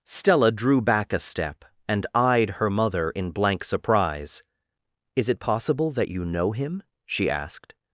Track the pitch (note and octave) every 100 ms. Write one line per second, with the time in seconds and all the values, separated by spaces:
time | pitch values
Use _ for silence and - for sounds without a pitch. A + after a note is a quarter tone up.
0 | - - G3+ E3+ A2+ A2 A#2+ C3+ A2+ G#2+
1 | G2+ F#2 - - D#2 - - _ - G#2
2 | - A#2+ B2+ B2 G#2+ G2 G#2+ G2+ A2 F2+
3 | D#2+ F#2+ F2+ E2+ G2+ F#2+ - F#2 - G#2+
4 | E2+ D2+ C#2+ - _ _ _ _ _ _
5 | _ - A2+ B2 - A2 - C3+ D#3+ B2
6 | G#2 F2+ F2 E2+ F2+ G#2+ C#3+ F#3 - _
7 | - - F2 D2 D2 - - - _